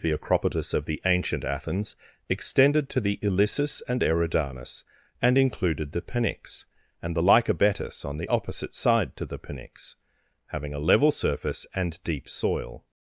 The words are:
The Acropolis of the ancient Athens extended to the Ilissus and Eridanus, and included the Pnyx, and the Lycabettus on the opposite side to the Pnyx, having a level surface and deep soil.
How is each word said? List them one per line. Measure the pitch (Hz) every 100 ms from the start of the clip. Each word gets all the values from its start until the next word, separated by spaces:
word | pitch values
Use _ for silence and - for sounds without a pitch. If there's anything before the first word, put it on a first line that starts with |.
The | 82
Acropolis | 76 - 90 95 82 -
of | 78
the | 76 76
ancient | 92 90 - 71
Athens | 67 69 - 90 107 - - _ _
extended | 190 - - 139 151 139
to | -
the | 101 -
Ilissus | 104 92 104 - 143 - -
and | 123
Eridanus, | 80 82 82 82 69 64 64 - _ _ _ _
and | 123 127
included | 135 - 90 78 73
the | 85
Pnyx, | - 123 110 - - - - _ _ _
and | 85
the | 82
Lycabettus | 90 113 - 85 101 95 62 -
on | 73 73
the | 87
opposite | 117 - - 78
side | - 127 117 78 -
to |
the | 73 71
Pnyx, | - 69 53 - - - _ _ _ _ _
having | 76 71
a | 71
level | 78 107 147
surface | - 80 71 76 - -
and | 98 87 -
deep | - 76 -
soil. | - 104 82 58 58 _ _